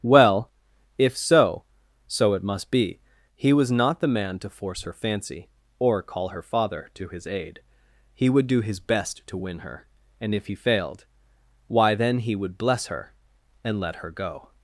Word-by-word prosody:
Well, 120 -4 +8 0.5
if 130 -1 +3
so, - - +5 0.4
so 100 +11 +3
it 95 -1 -2
must 100 -2 -5
be; 125 -3 +1 0.4
he 140 - +4
was 140 -3 +4
not 120 +6 +3
the 165 - +1
man 100 -8 -1
to 105 - -10
force 95 -4 -8
her 85 - -10
fancy, 105 -1 -6 0.3
or - - +3
call 90 +1 -6
her 95 - -10
father 110 -3 -3
to - - -11
his - - -13
aid. - - -8 0.5
He 130 - +2
would 135 0 +4
do 125 -2 +3
his 105 -3 -5
best 95 - -2
to 95 - -9
win 90 -3 -8
her, - - -14 0.3
and 110 -2 -3
if 100 -1 -4
he 100 - -6
failed, - - -1 0.6
why 110 -2 +5
then 120 +3 +1
he 115 -2 -2
would 95 -2 -6
bless 125 +1 0
her, - - -9 0.5
and 110 -3 -2
let 85 -3 -5
her - - -11
go. - - -9
110 Hz, 185 wpm, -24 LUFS, 95-125 Hz, 0.6 s, Well